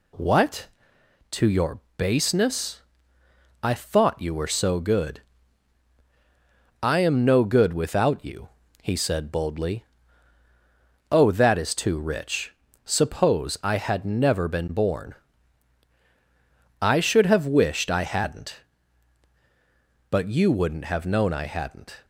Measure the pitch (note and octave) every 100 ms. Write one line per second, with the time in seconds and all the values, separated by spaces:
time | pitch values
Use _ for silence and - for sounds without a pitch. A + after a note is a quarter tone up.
0 | _ - F2 C3+ G#3+ - - _ _ _
1 | _ _ _ - A2+ F#2 E2 - _ -
2 | F#2 B2+ - F3+ B3 - - - _ _
3 | _ _ _ _ _ _ A#2 A#2+ - G#3
4 | A3 - E2+ D#2 - - F#2+ F2+ F2 G#2+
5 | D2+ - _ _ _ _ _ _ _ _
6 | _ _ _ _ _ _ _ _ A#2 D#3+
7 | F3+ C3+ B2 C3 G#2+ B2 G2 E2 D#2+ G2
8 | B2+ C#3+ - - - _ _ _ - F2+
9 | - D#2+ D2+ E2 D#2 D2+ E2 A2 _ _
10 | _ _ _ _ _ _ _ _ _ _
11 | _ D#3 B2 F#2+ A#2+ F#2+ D#2 - G#2 D#2+
12 | D#2 D2+ - - - _ _ _ - -
13 | G3+ - F3+ F#2 C#2 - G2 G#2 - G2
14 | G2 G#2+ C#3 G2+ E2+ E2 E2+ E2+ G#2 C2+
15 | - - _ _ _ _ _ _ _ _
16 | _ _ _ _ _ _ _ _ G2 C#3+
17 | - A3+ F#3 G#3 C#3+ C#3+ E2 - - F2+
18 | E2+ F#2+ E2 - - - _ _ _ _
19 | _ _ _ _ _ _ _ _ _ _
20 | _ G2 F#2+ B2 G3+ A2 E2+ D#2 D2+ F2
21 | F2 G#2 G2+ D2 D2 F2 C#2+ - - -